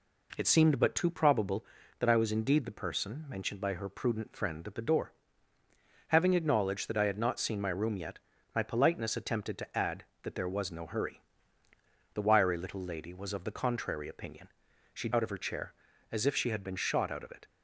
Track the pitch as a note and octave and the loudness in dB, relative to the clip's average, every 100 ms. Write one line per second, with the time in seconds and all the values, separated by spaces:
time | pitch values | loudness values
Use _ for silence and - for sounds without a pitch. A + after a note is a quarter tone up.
0 | _ _ _ - G2+ - D#3+ B2+ A#2 - | _ _ _ -4 2 6 6 6 2 2
1 | E3+ - D3+ B2+ G2 G2+ - - - _ | -2 2 4 4 0 -4 -6 -20 -20 _
2 | A#2 A#2 A2 A2 A2 D3+ A#2 - F#2 - | 2 4 4 0 2 2 2 -6 -4 -4
3 | G2 C#3 D3 G2+ - G2 G2 F#2 G2 - | -6 -8 -6 -6 -6 -4 -4 -2 -6 -2
4 | B2+ A2 A2 - F#2+ D#2 F2 G#2+ A#2 D#3+ | -2 0 -6 -4 -4 -4 -6 -6 0 0
5 | - _ _ _ _ _ _ _ _ _ | 0 _ _ _ _ _ _ _ _ _
6 | _ D#3+ F3+ F3+ D#3 A#2 F#2+ G2+ - G#2+ | _ 4 4 2 4 4 4 0 -2 2
7 | G#2 G2 A#2 - - G#2 G2 F2+ A2 G2+ | 2 2 -2 0 -2 -2 0 0 0 -2
8 | E2 - _ _ _ A2+ A2 A#2+ C#3+ E3+ | -6 -10 _ _ _ -4 0 4 4 2
9 | A2+ A#2 - A2 G#2 G2+ - A2+ F#2 F2+ | -4 -4 -2 -2 -2 -6 -4 -2 -2 -2
10 | - _ A2+ - F#2 F#2+ F#2 E2 E2 G#2+ | -12 _ -8 -4 -2 -2 -4 -6 -4 -2
11 | E2+ - _ _ _ _ _ _ _ _ | -2 -6 _ _ _ _ _ _ _ _
12 | _ - G#2 G#2+ F#2 F2 F2+ G2 F2+ E2 | _ -2 4 6 6 0 -4 -6 -6 -6
13 | D#2 F2+ G2 G2 F#2+ - B2+ A#2+ - D#2 | -8 -10 -6 -4 -4 -2 -2 -2 -4 -4
14 | D2+ - D#2+ D2+ - _ _ _ _ - | -6 -8 -12 -12 -20 _ _ _ _ -8
15 | A2 A#2 A2 G2 - D#2 E2 _ _ _ | 0 0 0 -4 -4 -6 -8 _ _ _
16 | _ A2 A#2+ - A#2+ G#2+ F#2+ F#2 - C#3 | _ -2 0 0 -2 -2 -4 -4 -2 0
17 | F#2+ D2+ - - - _ | -2 -4 -10 -16 -20 _